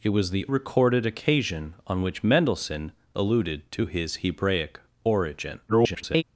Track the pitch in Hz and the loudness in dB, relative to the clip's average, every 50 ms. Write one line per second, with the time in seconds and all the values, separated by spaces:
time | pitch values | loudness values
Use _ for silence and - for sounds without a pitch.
0 | - 104 101 104 98 90 92 98 - - 135 135 135 - - 131 127 123 120 123 | 0 2 2 2 2 2 -2 -2 -2 0 -2 -2 -2 0 2 4 4 4 4 2
1 | 110 113 110 - - - 151 143 113 - 90 78 78 78 82 - _ - 95 92 | 0 -2 -6 -2 0 2 2 2 0 -2 -4 -6 -8 -10 -12 -16 _ -4 -2 0
2 | 92 92 92 - - 107 131 165 170 131 92 - - - 78 76 78 78 - _ | 0 -2 -2 -2 2 4 4 4 4 2 0 -2 -4 -8 -6 -6 -8 -10 -12 _
3 | _ _ _ - 98 101 117 120 98 85 78 73 - _ - - 113 82 82 87 | _ _ _ -2 0 2 2 2 0 0 -4 -8 -10 _ -4 -4 -4 -2 -2 -4
4 | 82 78 - - - 92 80 - 98 98 95 85 78 73 _ - _ _ _ _ | -4 -4 -6 -4 -4 -4 -2 0 0 0 0 0 -2 -4 _ -20 _ _ _ _
5 | _ 113 107 101 87 78 71 - - 71 - - _ - 110 113 117 - 175 - | _ 0 0 0 0 -2 -6 -8 -10 -10 -10 -12 _ 2 4 4 4 4 2 -6
6 | - - - 165 160 _ _ | -4 0 0 0 0 _ _